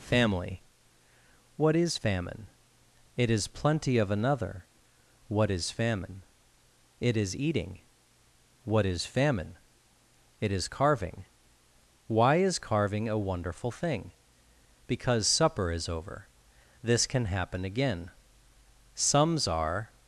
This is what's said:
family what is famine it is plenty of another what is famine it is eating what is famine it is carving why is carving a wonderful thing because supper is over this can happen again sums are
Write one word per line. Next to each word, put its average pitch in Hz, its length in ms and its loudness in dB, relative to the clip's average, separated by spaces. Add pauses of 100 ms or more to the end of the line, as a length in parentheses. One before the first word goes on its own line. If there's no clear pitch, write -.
family 98 600 0 (920)
what 156 200 4
is 170 200 2
famine 90 540 -2 (680)
it 123 120 2
is 110 180 2
plenty 147 520 0
of 101 120 2
another 104 540 -2 (600)
what 104 240 2
is 87 200 -2
famine 98 520 -4 (760)
it 117 180 0
is 98 200 0
eating 117 440 -4 (840)
what 104 220 2
is 87 180 -2
famine 104 500 0 (840)
it 101 140 -2
is 92 160 -2
carving 135 560 -2 (800)
why 117 300 4
is 185 220 0
carving 104 500 0
a 107 100 0
wonderful 92 520 -4
thing 120 420 -4 (760)
because 120 400 0
supper 101 460 2
is 85 160 -4
over 82 380 -8 (560)
this 113 240 2
can 123 200 -2
happen 92 380 -2
again 95 460 -2 (840)
sums 151 540 2
are 82 420 0 (180)